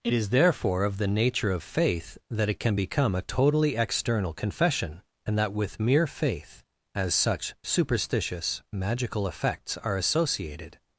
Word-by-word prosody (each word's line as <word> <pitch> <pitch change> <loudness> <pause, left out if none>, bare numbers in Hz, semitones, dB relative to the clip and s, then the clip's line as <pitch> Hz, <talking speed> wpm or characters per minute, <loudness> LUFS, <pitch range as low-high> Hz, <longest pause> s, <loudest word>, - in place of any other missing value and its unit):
It 120 - 0
is 110 -4 +1
therefore 125 - +3
of 100 -1 -1
the 105 -1 -1
nature 110 +1 +1
of 90 -3 -2
faith 85 +2 -1
that 110 -2 -1
it 105 - -2
can 115 -3 +1
become 100 +4 +1
a 90 - -1
totally 150 +2 +2
external 110 -4 0
confession; 80 +2 -1 0.2
and 105 0 0
that 105 -2 +1
with 105 0 -4
mere 135 +9 +4
faith, - - -4 0.3
as 95 -3 0
such, - - +2
superstitious, 85 -2 0
magical 105 +1 -2
effects 85 - -3
are 100 - -3
associated. 85 - -1
105 Hz, 155 wpm, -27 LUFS, 95-120 Hz, 0.3 s, mere